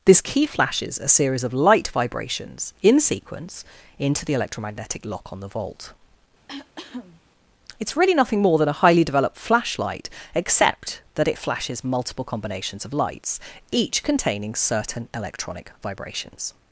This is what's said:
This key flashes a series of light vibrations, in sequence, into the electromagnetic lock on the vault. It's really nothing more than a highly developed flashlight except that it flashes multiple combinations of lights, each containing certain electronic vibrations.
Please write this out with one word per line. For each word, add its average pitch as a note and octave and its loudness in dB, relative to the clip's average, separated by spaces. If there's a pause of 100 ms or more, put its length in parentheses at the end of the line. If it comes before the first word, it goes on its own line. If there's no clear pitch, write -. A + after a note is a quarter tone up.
This F#3+ 10
key D4 0
flashes - -2
a - -4
series C3 2
of B2 -2
light E3 4
vibrations, - -6
in A#3+ 8
sequence, - -4 (360)
into C#3 0
the D#3 -2
electromagnetic G#2+ -6
lock G2+ -8
on F#2+ -10
the G2 -10
vault. G2 -8 (1900)
It's - -6
really F#4 4
nothing A3+ 2
more E3+ 6
than D3+ 4
a D3 -2
highly E3+ 8
developed C#3 2
flashlight - -2 (240)
except - 0 (120)
that D#3 0
it - -2
flashes - -6
multiple B2+ -4
combinations G2+ -6
of C#3 -8
lights, - -4 (320)
each - 0
containing G#2+ -2
certain A2 -4
electronic F#2 -10 (140)
vibrations. - -10 (160)